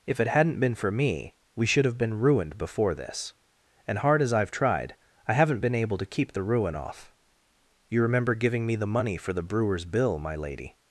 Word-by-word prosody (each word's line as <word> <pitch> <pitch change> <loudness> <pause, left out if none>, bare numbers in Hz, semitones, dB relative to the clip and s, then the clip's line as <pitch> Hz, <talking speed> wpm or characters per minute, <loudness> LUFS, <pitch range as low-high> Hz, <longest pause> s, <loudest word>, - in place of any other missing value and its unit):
If 135 - -2
it 115 - +3
hadn't 155 +4 +3
been 125 -2 +2
for 100 - -2
me 135 +5 -1 0.2
we 115 - 0
should 140 +4 +5
have 120 -2 0
been 110 -3 -1
ruined 120 - +3
before - - -1
this; - - -8 0.5
and - - -2
hard 150 +1 +4
as 125 -4 +2
I've 105 -4 +2
tried, - - 0 0.3
I - - +2
haven't 150 -5 +4
been 120 +3 0
able 110 -4 -1
to 95 - -5
keep 140 +8 -3
the 95 - -3
ruin 105 -5 0
off. 70 -4 -11 0.8
You 115 +1 +2
remember 120 +1 +2
giving 120 0 0
me 115 0 0
the 105 -2 -3
money 115 -3 -1
for 95 - -5
the 90 -2 -4
brewer's 100 -2 -1
bill, 115 +4 0
my 80 +1 -7
lady?" 70 -3 -9
115 Hz, 215 wpm, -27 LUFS, 95-125 Hz, 0.8 s, should